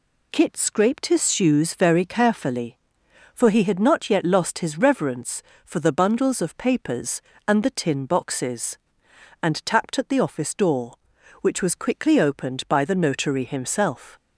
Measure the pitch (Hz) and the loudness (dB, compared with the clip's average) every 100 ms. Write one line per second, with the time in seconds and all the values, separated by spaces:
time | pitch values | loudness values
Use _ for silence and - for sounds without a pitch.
0 | _ _ _ - 330 - - - 214 - | _ _ _ 0 0 0 -4 2 0 0
1 | - 339 - - 175 147 165 - 175 170 | -2 0 0 2 2 4 0 2 2 4
2 | 185 - 240 - 143 123 117 _ _ _ | 0 2 2 2 -6 -6 -8 _ _ _
3 | _ _ _ - 233 220 190 185 226 330 | _ _ _ 2 4 4 2 2 2 2
4 | - 196 175 190 170 - 170 151 262 277 | 2 0 2 2 0 -6 -6 2 2 2
5 | 147 123 - - _ _ _ 175 156 156 | -4 -6 -10 -12 _ _ _ -2 0 2
6 | 190 233 269 247 170 - 247 254 - 120 | 0 2 0 -2 -6 -4 -2 -2 -4 -6
7 | 120 - _ _ - 208 254 - 175 139 | -6 -8 _ _ 0 0 0 -2 -2 -2
8 | 131 180 - - 131 117 - - _ _ | 0 -2 -2 -6 -6 -6 -8 -10 _ _
9 | _ _ - _ 165 151 - 226 - - | _ _ -20 _ -2 -2 0 0 0 -6
10 | - 269 170 - 151 - 190 135 120 - | -2 0 0 -4 -8 0 0 0 -4 -16
11 | _ _ - - 202 - 185 - - - | _ _ -20 -4 -2 0 -4 -2 -4 -2
12 | 311 294 147 - 135 131 - 147 143 190 | 2 4 2 0 -8 -8 0 0 2 0
13 | 156 135 - 135 123 139 123 - 196 123 | 0 0 -2 -2 -4 -6 -6 -2 -2 -2
14 | - - _ | -16 -20 _